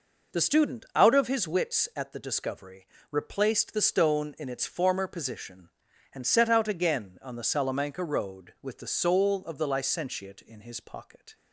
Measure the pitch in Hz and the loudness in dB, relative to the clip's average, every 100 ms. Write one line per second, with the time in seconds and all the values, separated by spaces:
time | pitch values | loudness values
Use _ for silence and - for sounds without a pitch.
0 | _ _ _ 170 - 302 262 120 - - | _ _ _ -4 2 4 2 0 -4 6
1 | 202 277 226 262 160 180 160 - - - | 8 8 2 -2 0 -2 0 -2 -4 -4
2 | 135 135 131 - 117 101 95 95 _ - | -6 -6 -6 -4 -6 -8 -14 -18 _ -20
3 | _ 147 147 - 208 214 - 214 202 - | _ -4 -4 0 2 2 -2 -2 0 4
4 | 160 151 151 - 135 123 - - 185 185 | 4 4 -2 -6 -8 -6 -8 0 2 2
5 | 190 175 131 104 - 92 85 _ _ _ | -2 -4 -6 -8 -10 -16 -20 _ _ _
6 | _ 131 123 226 233 226 208 180 170 135 | _ -8 0 2 4 2 2 0 2 0
7 | 98 92 131 120 117 151 135 131 143 143 | -4 -14 -10 -6 -2 0 0 -2 -4 -4
8 | 170 139 101 95 92 _ 131 - - - | -2 -2 -2 -10 -16 _ -12 -8 -6 -2
9 | 175 185 202 196 175 143 147 135 - - | 2 4 2 0 -6 -4 -2 0 -2 -4
10 | 135 - 98 - - 107 110 117 - 117 | -6 -8 -12 -16 -18 -16 -12 -14 -12 -14
11 | - - - - _ | -14 -20 -20 -20 _